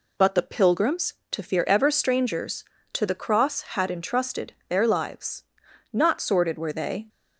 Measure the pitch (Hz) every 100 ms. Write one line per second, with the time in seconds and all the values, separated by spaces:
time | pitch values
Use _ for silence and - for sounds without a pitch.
0 | _ _ 190 - - - 185 175 220 349
1 | - - _ - - 180 - 208 285 285
2 | - 254 254 165 98 - - _ _ -
3 | 190 185 - 214 285 - - - 185 170
4 | - 247 254 - 107 _ _ 185 226 175
5 | 147 - - - _ _ _ - _ 214
6 | 330 - - 185 175 156 160 156 143 180
7 | 220 _ _